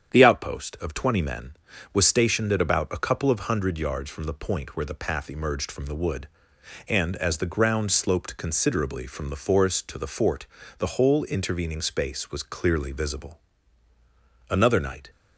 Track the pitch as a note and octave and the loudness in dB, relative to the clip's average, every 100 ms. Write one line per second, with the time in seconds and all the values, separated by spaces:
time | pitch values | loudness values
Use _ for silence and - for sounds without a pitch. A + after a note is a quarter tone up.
0 | _ B2 B2 G#2+ C#2 C2 - - D#2+ - | _ 10 10 8 -4 -8 -10 -8 -8 -2
1 | C3 G#2+ D2 A1+ B1 - _ - - G2+ | 0 0 0 -4 -10 -18 _ -20 -2 2
2 | - - A#2 - G#2+ G2 E2 D#2+ D#2 - | 4 4 2 2 0 2 2 0 0 -6
3 | - B2+ C#3 A2 - A2 F#2+ E2 D2 C#2 | -2 0 2 0 0 0 0 -2 -4 -4
4 | C#2 - D#2 D2 - F#2 C2+ - D2 D2 | -6 -6 -6 -6 -4 -4 -4 -6 -6 -6
5 | - D#2 - D2 D#2 C#2+ - - C#2+ D2+ | -4 -4 -6 -6 -4 -4 -6 -8 -8 -2
6 | E2+ C#2 C#2 _ _ _ - - - G#2+ | -2 -2 -10 _ _ _ -20 -20 -2 -2
7 | E2+ G2 F2 - F2+ G#2 A2+ A2 G#2 - | 0 -2 -2 -2 -4 2 2 2 0 0
8 | - F2+ - - E2 - D3 G2+ C#2 C2 | 2 0 -2 -8 -6 -2 0 0 -4 -6
9 | C2 - D2 C#2+ - G2 F#2+ - - B1+ | -10 -8 -8 -6 2 2 4 0 -6 -10
10 | C2+ - G#2+ D2 - - - - F2+ - | -10 0 0 0 -12 -20 -20 -6 -4 2
11 | C3 D3+ - F#2+ F#2 F2 E2 D#2 - - | 4 4 0 -4 -2 -4 -4 -4 -4 -4
12 | C2+ C2+ - C#2+ - - F2+ D#2+ C2+ C2+ | -4 -6 -10 -10 -10 -2 2 2 -2 -6
13 | D2 B1+ C#2+ - _ _ _ _ _ _ | -6 -6 -12 -18 _ _ _ _ _ _
14 | _ _ _ _ _ F#2 A#2 G#2+ C#2 - | _ _ _ _ _ 4 6 4 0 -8
15 | - _ _ | -16 _ _